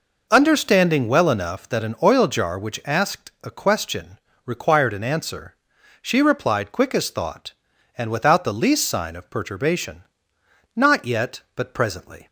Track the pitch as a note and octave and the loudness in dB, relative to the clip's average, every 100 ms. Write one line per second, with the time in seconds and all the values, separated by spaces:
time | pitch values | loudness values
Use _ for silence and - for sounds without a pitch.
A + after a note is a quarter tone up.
0 | _ _ _ A#3 D4 D4 - F#3+ F3+ D#3 | _ _ _ 4 6 2 4 4 4 2
1 | A2+ C#3+ F3 A2 E2+ F#2 - A#2 A2 A2 | 4 4 4 2 -2 -8 -6 -4 -4 0
2 | F3 C4 F3+ A#2+ F2 F#2 G#2+ - - D#3 | 2 4 2 0 -4 -4 -8 -10 -4 -2
3 | G3+ - - _ - - F#3+ G#3 - F#2+ | -2 -8 -18 _ -16 -4 0 0 -2 -10
4 | E2 F#2+ _ _ - A#2 - D3+ B2+ G2+ | -10 -20 _ _ -12 -4 2 2 2 -2
5 | A2+ D#3 - E2 - _ _ _ _ _ | -4 -6 -6 -12 -14 _ _ _ _ _
6 | - A#3+ D4 D4 - G#2 G2+ - C4+ G3 | -2 2 2 2 0 -2 -2 -2 0 0
7 | - - E2 - - _ _ _ _ - | -4 -6 -8 -10 -18 _ _ _ _ -10
8 | A2+ A2 C#3+ F3 A#2+ G#2 G#3 D4+ - G#2 | -6 0 2 2 2 -2 0 0 -2 -4
9 | E2 E2+ - A#2 G2 F#2+ C#3 F3 - E2+ | -6 -12 -10 -10 -8 -4 -2 -2 -8 -14
10 | _ _ _ _ _ _ _ - C#4+ C#4+ | _ _ _ _ _ _ _ 0 2 2
11 | A#2+ A2+ B2+ - _ - B2 - A2+ F2+ | 0 -2 -2 -8 _ -10 -8 -2 -2 -2
12 | - D#2 - | -16 -20 -20